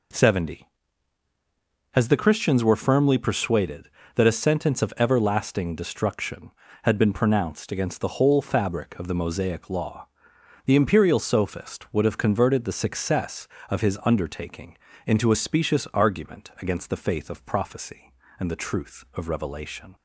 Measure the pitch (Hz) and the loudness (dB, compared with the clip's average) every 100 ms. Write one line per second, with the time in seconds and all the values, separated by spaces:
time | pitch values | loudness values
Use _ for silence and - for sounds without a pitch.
0 | _ - 120 95 80 76 _ _ _ _ | _ 2 4 4 -2 -8 _ _ _ _
1 | _ _ _ _ _ _ _ _ _ - | _ _ _ _ _ _ _ _ _ -2
2 | 120 143 214 214 - 127 113 107 - 135 | 2 2 4 2 2 2 4 4 4 4
3 | 143 131 - - - 113 87 73 - _ | 4 2 0 -4 0 0 0 -6 -16 _
4 | - - 113 110 151 151 156 131 101 - | -6 2 2 4 0 2 0 0 -4 0
5 | 120 127 104 104 - - 87 80 85 - | 2 2 2 0 -4 -6 -4 -6 -10 -4
6 | 104 - - - - _ - - - 104 | -4 -4 -10 -10 -18 _ -20 -2 0 4
7 | 107 95 107 107 80 - - 95 92 - | 2 4 2 2 0 -6 -8 -4 -4 -4
8 | 98 - 135 143 - 127 98 85 - - | -6 2 4 4 2 -2 -2 -6 -10 -12
9 | 90 87 85 85 95 82 - 92 78 - | -4 -2 -2 -2 -4 -6 -6 -6 -6 -10
10 | - _ _ _ _ - - 139 139 208 | -20 _ _ _ _ -8 2 4 4 4
11 | 190 127 - 113 101 - - - - 104 | 4 2 2 0 0 -4 -14 -18 -4 0
12 | 107 - 110 104 127 131 117 - 110 - | 0 2 0 4 2 2 -2 -4 -6 -6
13 | - 147 92 - - - - 92 107 98 | -2 -2 -2 -14 -18 -20 -6 0 0 0
14 | 120 117 82 - - - 85 - _ - | 0 2 0 -8 -12 -14 -18 -20 _ -12
15 | - 110 113 107 - 160 160 151 - - | 0 2 4 2 0 -2 0 -2 -2 2
16 | 107 85 78 - - - 92 87 - 92 | 2 0 -12 -16 -20 -8 -4 -4 -4 -6
17 | - 82 - 85 - 101 - - - - | -4 -4 -6 -14 -6 -4 -4 -10 -16 -18
18 | _ _ _ - 90 82 - 95 71 - | _ _ _ -8 -6 -4 -4 -6 -6 -18
19 | - - 82 78 73 73 76 - 95 - | -12 -10 -6 -6 -6 -10 -12 -14 -18 -20